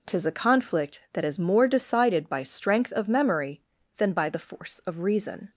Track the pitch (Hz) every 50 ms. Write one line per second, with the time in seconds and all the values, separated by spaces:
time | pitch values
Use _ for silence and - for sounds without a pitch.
0 | _ - - 180 156 160 - - - 233 254 262 - - - 160 147 143 - -
1 | _ _ - - - 202 175 196 170 175 196 226 254 254 269 254 - - - 233
2 | 247 240 185 160 156 - 151 135 135 - - - - 202 202 233 247 - - -
3 | 208 202 233 269 294 240 170 151 143 139 147 - _ _ _ _ _ _ _ -
4 | 214 202 175 170 156 151 - 160 - - - - - - - - _ 185 165 165
5 | 170 196 208 208 196 - 92 - - 196 _